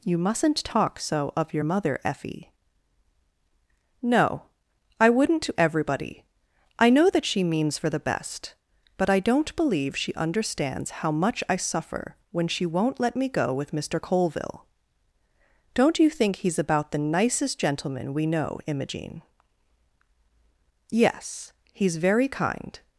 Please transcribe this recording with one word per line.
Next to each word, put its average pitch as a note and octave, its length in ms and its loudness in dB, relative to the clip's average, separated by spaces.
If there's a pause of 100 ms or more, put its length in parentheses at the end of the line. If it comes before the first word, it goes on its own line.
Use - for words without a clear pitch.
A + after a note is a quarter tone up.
"You F3 140 2
mustn't A3+ 460 2
talk - 360 0
so C#3+ 360 -2
of D#3 180 -2
your D3+ 100 -2
mother, D#3 440 0
Effie." - 480 -8 (1500)
"No; A3+ 420 2 (580)
I A3+ 80 8
wouldn't D4 340 4
to - 180 -2
everybody. D#3 640 0 (540)
I A#3 120 6
know D4 200 6
that E4 160 2
she - 180 0
means D#3 340 0
for - 140 -4
the D3+ 120 -2
best; - 560 -6 (420)
but F#3+ 100 2
I G3 120 4
don't B3+ 360 0
believe D#3+ 400 0
she - 160 -6
understands D#3+ 920 -4
how D#3+ 80 -2
much E3 380 0
I F#3 80 0
suffer - 640 -8 (120)
when E3+ 160 -2
she F3 200 -4
won't F#3 340 -2
let A#3+ 160 0
me C4 140 -2
go C3+ 240 0
with C#3+ 180 -4
Mister D#3 260 -4
Colville. - 720 -2 (1080)
Don't D4+ 260 4
you D#4 100 6
think G#3 260 0
he's F3 220 -2
about D3+ 320 0
the D3+ 80 -2
nicest F#3+ 580 0
gentleman C#3 560 -4
we D#3 140 0
know, D#3+ 400 -2
Imogene?" C#3+ 560 -8 (1700)
"Yes; - 640 0 (200)
he's F#3 260 0
very G#3 280 4
kind." - 540 -6 (180)